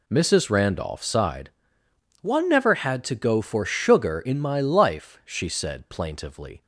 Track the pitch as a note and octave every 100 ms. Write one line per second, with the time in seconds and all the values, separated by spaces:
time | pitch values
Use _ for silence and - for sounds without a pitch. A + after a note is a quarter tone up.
0 | _ A#2 E3+ F#3+ - G2+ G2+ F#2 - -
1 | - A2+ F#2 C2+ - _ _ _ _ _
2 | _ _ F#3 D4 F4+ C#4 B3 F3+ C3+ C3
3 | - A#2 A#2 A2 - A2 G2+ - - A3
4 | G2+ D#2+ - C#3+ D3 C#3+ C#3 F3+ D3+ D#2+
5 | - - - - F2 - D2+ C2 - -
6 | E2 D2 D2 D2 C#2+ -